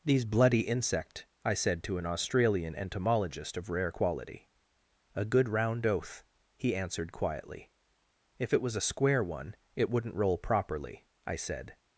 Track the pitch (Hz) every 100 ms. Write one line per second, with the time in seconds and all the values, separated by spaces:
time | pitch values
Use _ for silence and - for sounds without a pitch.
0 | 156 135 113 107 127 117 101 123 120 82
1 | - - - _ 120 104 104 85 - 90
2 | 85 87 - 127 117 98 82 78 95 98
3 | 98 117 90 71 78 90 90 87 90 -
4 | 90 73 - - _ _ _ _ _ _
5 | _ - 110 127 127 107 113 117 113 98
6 | - - _ _ _ _ 123 95 90 -
7 | 85 - 90 76 - 85 - _ _ _
8 | _ _ _ _ 127 - 123 110 - -
9 | 139 135 90 73 73 - _ - 101 117
10 | 113 92 101 90 - 107 - 78 65 -
11 | _ _ - 87 - 69 - - _